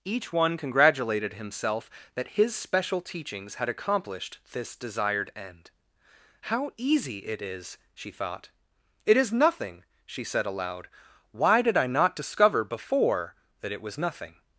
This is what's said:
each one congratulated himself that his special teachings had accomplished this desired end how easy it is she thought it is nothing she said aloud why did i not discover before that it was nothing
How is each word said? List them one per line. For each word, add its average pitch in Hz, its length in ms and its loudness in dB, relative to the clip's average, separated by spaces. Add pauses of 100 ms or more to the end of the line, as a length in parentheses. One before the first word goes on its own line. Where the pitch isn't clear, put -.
each 220 300 -4
one 165 240 4
congratulated 123 760 2
himself 110 560 -4 (260)
that - 240 -4
his 226 160 4
special 185 460 0
teachings 104 540 -10
had 120 120 -2
accomplished 120 720 -4 (140)
this 120 240 -8
desired 104 580 -2
end 90 360 -16 (720)
how 262 340 -2
easy 214 480 0
it 107 160 -6
is 92 360 -8 (160)
she - 180 -12
thought 92 380 -8 (560)
it 214 120 8
is 226 160 2
nothing 226 500 2 (220)
she - 180 -10
said 107 220 0
aloud 92 420 -4 (440)
why 180 300 4
did 226 140 0
i 139 100 4
not 143 300 2
discover 147 480 4
before 107 720 0 (240)
that 101 140 -4
it 98 80 -8
was 104 160 -8
nothing 147 400 -6 (200)